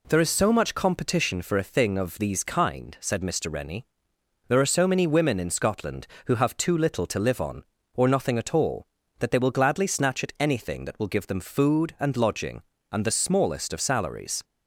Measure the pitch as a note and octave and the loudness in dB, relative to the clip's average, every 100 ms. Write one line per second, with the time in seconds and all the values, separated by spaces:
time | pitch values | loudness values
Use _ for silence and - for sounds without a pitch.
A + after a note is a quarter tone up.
0 | - D#3 E3 - G3+ A#3 G#3 - F#3+ F3+ | 2 2 2 2 4 4 2 0 0 0
1 | - F3 - F2+ - G2 F#2+ - A2+ F#2+ | -2 0 0 -4 -2 -2 0 0 2 0
2 | F2+ - G#2 F#2+ - - D3+ C2 A#1 - | -4 -2 -2 -2 -2 0 0 -2 -14 -12
3 | - G2 F2+ - E2+ D2+ C#2+ F#2+ - _ | -6 -4 -2 -4 -4 -6 -6 -10 -12 _
4 | _ _ _ _ _ B2+ C#3 - F#3 F#3 | _ _ _ _ _ 2 4 2 2 4
5 | F3 D#3 D#3+ G2 F2 - A2+ - D2 C2+ | 4 4 4 0 -2 0 -2 -2 -8 -10
6 | - - - A#2 A#2+ - - E3+ D#3+ - | -14 -12 -2 2 2 0 0 2 0 0
7 | F2 G2 A2+ - D2+ B1+ - _ _ - | -4 0 0 0 -4 -6 -18 _ _ 0
8 | B2+ C3+ - A#2 - E3 G2+ A#1 - _ | 2 2 0 -2 0 0 0 -2 -12 _
9 | _ _ A#2+ B2+ C3 C3+ C3+ D3+ G3 - | _ _ 0 2 2 2 2 2 -2 0
10 | C#3 - C#3 - D3+ B2 - C2 C#2 - | -2 -2 -8 -2 -2 0 -4 -8 -8 -6
11 | G#2 G#2 - F#2+ - - C#3+ D#3 D#3+ - | -2 -2 -2 -6 -2 2 2 2 0 -2
12 | C#3+ B2+ A2 - C#2+ A#1 _ _ _ G#2 | -4 2 2 2 -8 -8 _ _ _ -2
13 | G#2+ - - F#3+ A#2+ D2 - E2+ - B2+ | 0 0 2 2 2 -2 -6 -4 -2 0
14 | D#2+ A1 G1+ - - _ | -2 -6 -8 -8 -8 _